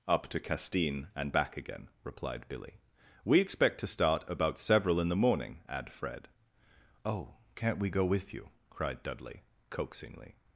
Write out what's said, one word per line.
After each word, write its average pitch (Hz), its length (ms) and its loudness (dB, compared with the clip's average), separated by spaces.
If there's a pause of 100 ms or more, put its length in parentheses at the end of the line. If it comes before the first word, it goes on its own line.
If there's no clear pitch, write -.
"Up 85 200 2
to 82 120 -2
Castine 76 760 0
and 73 160 -4
back 73 260 0
again," - 320 -12 (140)
replied 62 440 -8
Billy. - 320 -10 (440)
"We 139 160 6
expect 170 400 2
to 107 80 -2
start 80 400 4
about 80 300 0
several 98 420 4
in 85 100 2
the 87 60 2
morning," 92 440 2 (100)
add 67 220 -6
Fred. - 360 -8 (800)
"Oh, 101 300 -4 (200)
can't 110 240 -2
we 101 100 0
go 95 140 2
with 92 300 0
you?" - 160 -12 (200)
cried 67 340 -6
Dudley, 64 400 -8 (260)
coaxingly. - 680 -8 (200)